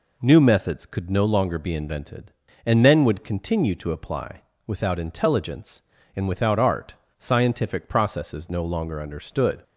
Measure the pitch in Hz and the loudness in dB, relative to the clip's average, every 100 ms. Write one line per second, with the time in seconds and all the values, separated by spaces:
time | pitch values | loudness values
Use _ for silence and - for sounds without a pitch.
0 | _ _ 123 160 131 104 - 80 - - | _ _ 6 6 8 4 0 -8 -8 -10
1 | 87 98 104 107 95 82 82 80 76 76 | -2 0 2 2 0 -4 -4 -6 -4 -8
2 | 73 67 - _ _ _ - 117 127 156 | -10 -16 -18 _ _ _ 2 6 8 6
3 | 131 98 - 101 - 226 131 82 85 80 | 4 0 -4 -8 -2 0 0 -2 -4 -6
4 | - 76 64 - _ _ - 104 101 87 | -6 -8 -8 -16 _ _ -10 -4 -4 -4
5 | 82 - 160 127 82 69 - - _ _ | -6 -2 0 0 -4 -12 -14 -20 _ _
6 | _ - 98 90 113 104 123 80 - - | _ -6 -4 -2 0 2 0 -2 -8 -20
7 | _ _ - 120 123 117 107 90 _ 117 | _ _ -4 0 0 -2 -4 -6 _ -2
8 | 104 - - 80 85 87 85 85 82 78 | 0 -4 -8 -12 -8 -6 -4 -4 -6 -8
9 | 76 73 - - 117 67 _ | -10 -12 -8 -2 -2 -4 _